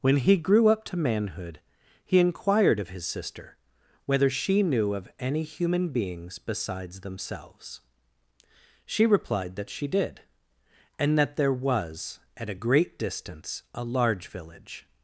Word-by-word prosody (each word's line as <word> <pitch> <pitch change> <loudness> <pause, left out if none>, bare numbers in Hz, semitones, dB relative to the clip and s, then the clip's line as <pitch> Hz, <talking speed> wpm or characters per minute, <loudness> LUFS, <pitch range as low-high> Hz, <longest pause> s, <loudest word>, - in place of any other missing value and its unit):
When 135 0 +5
he 170 +9 +6
grew 205 +7 +5
up 220 0 +4
to 180 - -6
manhood, 100 - -3 0.4
he 185 - +5
inquired 180 - +4
of 100 - -5
his 90 -1 -7
sister - - -7 0.5
whether 140 0 +3
she 195 +9 +2
knew 115 - +1
of 100 -2 -6
any 140 +5 -1
human 175 +3 -1
beings 90 - -5
besides 95 0 -5
themselves. 95 0 -10 1.0
She 220 - +3
replied 100 - +1
that 100 0 -7
she 145 - -5
did; 195 +6 -1 0.8
and 150 +1 +3
that 145 0 +2
there 140 -2 +3
was, 120 -12 -3 0.2
at - - -8
a 100 - -4
great 125 - +2
distance, 80 - -6
a 120 - -6
large 120 -6 0
village. 85 -2 -13
130 Hz, 145 wpm, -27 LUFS, -, 1.0 s, he